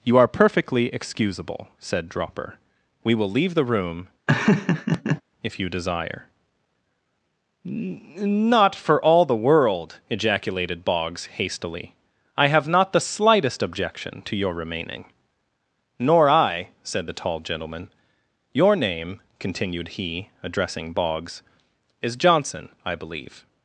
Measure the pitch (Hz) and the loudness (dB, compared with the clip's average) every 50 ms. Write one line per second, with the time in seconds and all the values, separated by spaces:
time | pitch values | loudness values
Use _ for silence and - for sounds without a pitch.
0 | _ 120 120 127 123 - - - - - - 175 - - 131 120 120 120 - 123 | _ 6 6 6 6 6 6 4 4 4 4 0 -2 0 0 0 0 0 -2 -8
1 | - - - - 113 101 90 - 85 - - - - _ _ _ - - - 90 | -10 -8 -2 0 0 0 0 -4 -8 -10 -10 -10 -12 _ _ _ -8 -4 -4 -4
2 | 85 87 - - 82 80 _ - - - - _ _ _ _ _ _ _ _ _ | -4 -4 -4 -6 -6 -4 _ -10 -10 -10 -14 _ _ _ _ _ _ _ _ _
3 | _ 113 117 110 104 98 98 127 170 190 170 165 139 120 120 104 92 87 82 85 | _ 2 2 2 2 0 0 0 0 0 0 0 0 2 0 0 0 -2 -6 -8
4 | 92 - _ _ _ - 151 - - - 190 - - - 165 - - - 160 - | -12 -14 _ _ _ 0 0 2 4 4 4 4 2 -4 -4 -4 -2 -2 -4 -2
5 | - - 151 - _ _ _ _ - 107 - - 98 87 92 90 87 92 87 85 | 0 -4 -4 -4 _ _ _ _ -8 -8 -6 -4 -6 -4 -4 -4 -4 -2 -4 -4
6 | 82 - - - - _ _ _ _ _ _ _ _ _ _ _ _ _ _ _ | -4 -6 -8 -12 -14 _ _ _ _ _ _ _ _ _ _ _ _ _ _ _
7 | _ _ _ _ _ _ _ _ _ _ _ _ _ - - 151 170 185 180 - | _ _ _ _ _ _ _ _ _ _ _ _ _ -10 -8 -6 -6 -8 -10 -12
8 | - - 143 180 208 202 202 208 220 226 240 226 202 196 - - - - 151 - | -16 -18 -10 -6 -2 0 0 2 2 4 6 6 4 4 2 -2 0 2 2 4
9 | - 156 165 170 175 143 123 110 110 131 156 160 131 110 95 87 82 80 - - | 6 6 6 6 6 4 2 2 4 6 6 6 6 4 2 -2 -6 -10 -16 -20
10 | _ _ 120 101 110 110 104 95 - 113 92 92 90 87 87 85 85 - 90 85 | _ _ -6 0 0 0 0 0 -2 -4 -4 -4 -4 -4 -6 -4 0 0 0 0
11 | 82 82 87 - - - - - 101 87 - - - 87 82 87 - - _ _ | -2 -4 -6 -10 -14 -12 -6 -6 -6 -4 -4 -8 -8 -8 -8 -10 -12 -14 _ _
12 | _ _ _ _ _ _ _ - 143 143 151 156 135 156 170 185 190 185 - 170 | _ _ _ _ _ _ _ 2 2 4 4 2 2 4 2 2 2 4 2 0
13 | - - - - 208 220 226 208 156 123 - - 107 87 87 - 92 80 - - | 0 0 -4 2 4 4 4 4 2 0 -2 -2 -4 -4 -2 -6 -6 -6 -6 -10
14 | - - - - - - 110 98 98 92 85 85 82 82 85 82 82 - - - | -14 -12 -14 -12 -8 -6 -4 -2 -2 -2 -2 -4 -6 -6 -6 -8 -8 -10 -12 -14
15 | - _ _ _ _ _ _ _ _ _ _ _ _ _ _ _ _ _ _ _ | -16 _ _ _ _ _ _ _ _ _ _ _ _ _ _ _ _ _ _ _
16 | 120 139 165 170 156 139 147 165 143 101 85 87 90 - _ _ _ - - 101 | 2 4 4 6 6 6 6 4 4 2 -2 -6 -8 -12 _ _ _ -6 -6 -6
17 | 85 80 87 - - 90 82 82 80 - 82 78 80 80 82 82 87 - _ _ | -6 -6 -10 -6 -4 -4 -4 -4 -6 -8 -8 -6 -6 -8 -10 -10 -12 -14 _ _
18 | _ _ _ _ _ _ _ _ _ _ _ 127 175 202 208 185 127 95 85 82 | _ _ _ _ _ _ _ _ _ _ _ 2 4 4 4 2 0 -2 -2 -4
19 | 82 87 95 - _ _ _ _ - 98 85 - 110 92 85 85 82 - - - | -6 -8 -10 -12 _ _ _ _ -8 -8 -6 -4 -6 -4 -4 -6 -8 -8 -8 -8
20 | 95 85 82 87 98 _ _ _ - 90 87 101 92 87 - - 80 82 85 92 | -8 -6 -6 -8 -10 _ _ _ -14 -6 -4 -4 -4 -2 -4 -10 -10 -6 -4 -2
21 | 87 82 80 80 82 82 - - _ _ _ _ _ _ _ _ _ _ _ _ | -2 -2 -2 -4 -8 -12 -18 -20 _ _ _ _ _ _ _ _ _ _ _ _
22 | - 120 120 123 170 175 170 156 131 - - 82 - - _ _ _ 95 87 80 | -8 -8 -4 2 4 4 4 4 0 -4 -12 -12 -14 -16 _ _ _ -8 -6 -6
23 | 82 80 82 78 64 - - - _ _ _ _ | -8 -10 -10 -12 -12 -14 -20 -20 _ _ _ _